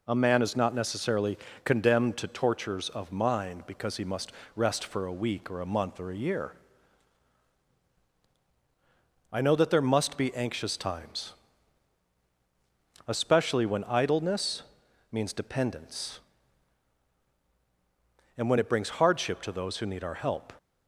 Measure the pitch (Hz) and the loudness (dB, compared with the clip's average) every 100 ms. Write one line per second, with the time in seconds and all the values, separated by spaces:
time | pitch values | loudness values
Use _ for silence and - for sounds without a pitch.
0 | - 120 123 123 113 127 120 123 113 - | 0 2 6 4 4 2 0 0 -4 -4
1 | - 107 104 98 - - - 120 117 117 | 0 0 0 -4 -10 -10 0 4 6 6
2 | 120 - - - 123 113 - 95 - 113 | 2 -2 -8 -2 0 0 -4 -6 -6 -8
3 | 90 95 117 117 92 87 87 98 107 - | -8 0 0 0 -4 -10 -14 -6 -6 -4
4 | 95 95 - - - - 113 - - 104 | -6 -6 -8 -16 -14 0 0 0 -6 -6
5 | 92 90 113 92 - 92 90 104 95 - | -4 -2 -2 -2 -6 -8 -2 0 0 -4
6 | 92 95 143 180 71 - _ _ _ _ | -8 -4 -4 -4 -6 -10 _ _ _ _
7 | _ _ _ _ _ _ _ _ _ _ | _ _ _ _ _ _ _ _ _ _
8 | _ _ _ _ _ _ _ _ _ _ | _ _ _ _ _ _ _ _ _ _
9 | _ _ _ 113 139 151 156 165 131 135 | _ _ _ 0 4 4 6 4 6 4
10 | - - 131 123 123 - 104 - 98 85 | 4 0 -2 0 -4 -2 -4 -4 -4 -6
11 | - - - - _ _ _ _ _ _ | -8 -10 -10 -16 _ _ _ _ _ _
12 | _ _ _ _ _ _ _ _ _ - | _ _ _ _ _ _ _ _ _ -14
13 | - 110 - 160 - 127 110 101 98 120 | -6 -4 4 4 4 0 2 0 0 0
14 | 135 156 165 202 - - - _ _ _ | 2 0 0 -2 -4 -6 -12 _ _ _
15 | _ 110 104 - - 131 127 80 80 - | _ -4 -2 -6 -6 -2 -2 -4 -12 -10
16 | - - _ _ _ _ _ _ _ _ | -10 -12 _ _ _ _ _ _ _ _
17 | _ _ _ _ _ _ _ _ _ _ | _ _ _ _ _ _ _ _ _ _
18 | _ _ _ - 117 123 110 113 101 - | _ _ _ -4 2 2 4 0 0 4
19 | 165 175 - 90 - 92 92 - 107 95 | 4 4 -2 -4 -6 -6 -6 -4 -6 -4
20 | 87 80 147 92 - - _ _ | -6 -4 -4 -4 -8 -20 _ _